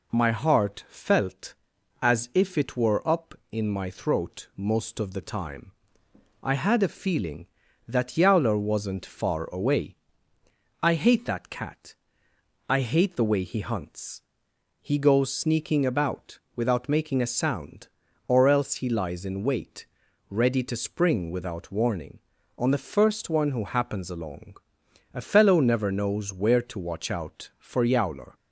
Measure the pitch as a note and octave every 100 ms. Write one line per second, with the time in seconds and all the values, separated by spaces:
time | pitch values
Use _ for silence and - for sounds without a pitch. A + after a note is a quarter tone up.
0 | _ A#2+ A#2 A2 D3+ C3 G2+ - - -
1 | - F#3+ F#2+ - - - _ _ _ _
2 | A#2+ A#2+ - F3+ F#3 - C3+ B2+ A2+ G#2
3 | - E3 _ - _ A2+ G#2+ G2 F#2 -
4 | - B2 F2 - - - G2+ A2 - -
5 | G2+ F#2+ - G#2 D#2+ C#2 - _ _ _
6 | _ _ _ _ - C3+ E3 A3+ F#3+ -
7 | F#3+ E3 E2+ D2+ - _ _ _ - B2
8 | B2+ - F#3 F#3+ B2 G#2 G#2 G#2+ G#2 F#2+
9 | - - G#2 D#2+ - F#2 A2 C3+ D#2+ -
10 | _ _ _ _ _ _ _ _ E3 E3
11 | F#3+ A#3+ - F#2 _ - F#2 - - -
12 | _ _ _ _ _ _ - C3+ A#2+ D3+
13 | F#3+ - A2 G#2 F#2+ G#2+ G2 G#2+ D2 -
14 | - - _ _ _ _ _ _ - C#3+
15 | C#3+ C#3 C3+ - D#3 D#3+ D#3 D3+ C3 B2+
16 | C#3+ - - - _ - A#2 B2 - D#3
17 | D#3 C3+ A#2+ - D#3 G#2 D2 - - _
18 | _ _ - B2+ C3 C#3+ C#3 - B2+ A2
19 | F2+ F2+ F#2+ F#2+ A#2 A#2+ - - - _
20 | _ _ _ G2+ B2 C3 B2 A#2+ - -
21 | F3 A2+ E2+ F2+ F2 E2+ - G2+ A#2+ F#2+
22 | C#2+ - _ _ _ - B2+ C#3 - -
23 | G#3+ G#3+ - D#3 D3 B2+ G2+ B2 A#2+ G2+
24 | F2 F2 D#2+ C#2+ - - _ _ _ _
25 | _ B2 - G3+ G#3 F3+ B2 A#2 G#2 G2
26 | G2+ G#2 G2+ F#2+ G#2+ B2 A#2 G#2 E2+ E2
27 | - F#2 D#2+ - - _ - C3 A#2+ B2
28 | F#2 C2+ A#1+ _ _